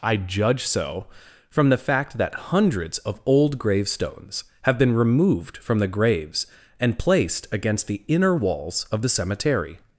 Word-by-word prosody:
I 110 0 +1
judge 105 +7 0
so - - -3 0.4
from 150 -2 +3
the 130 - +5
fact 130 +2 -1
that - - -1
hundreds 170 - 0
of 105 0 -8
old 140 +1 +4
gravestones 100 -2 -3 0.2
have 130 -1 +3
been 125 -2 +4
removed 120 +10 +2
from 115 -3 -1
the 100 - +1
graves 95 -6 0 0.3
and 120 -2 +1
placed 185 +1 +1
against 105 0 -1
the 100 0 -6
inner 180 +4 +3
walls 95 - -2
of 110 0 -2
the 130 - 0
cemetery. 120 - -1
115 Hz, 155 wpm, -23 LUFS, 105-140 Hz, 0.4 s, the